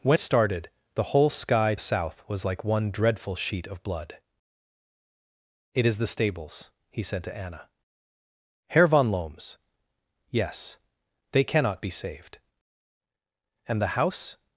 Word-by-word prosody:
When 145 +5 +5
started, 105 - +3 0.3
the - - -3
whole 145 +2 +6
sky 110 -6 +5
south - - +1
was 100 -2 -3
like 95 +1 -5
one 110 0 -1
dreadful 105 -2 -1
sheet 90 0 -3
of 95 -3 -13
blood. 85 -5 -9 1.6
"It 125 - +1
is 115 -3 +3
the 115 - -1
stables," 100 -8 0 0.2
he - - -7
said 95 - 0
to - - -9
Anna. 90 -5 -12 1.0
"Herr 170 +4 +7
von 145 -8 +4
Lohm's?" 85 -6 -4 0.7
"Yes. - - -2 0.5
They 135 - +4
cannot 125 - 0
be 100 - -5
saved." 85 - -3 1.3
"And 110 -3 -3
the 105 - +1
house?" - - 0
105 Hz, 130 wpm, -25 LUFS, 95-120 Hz, 1.6 s, Herr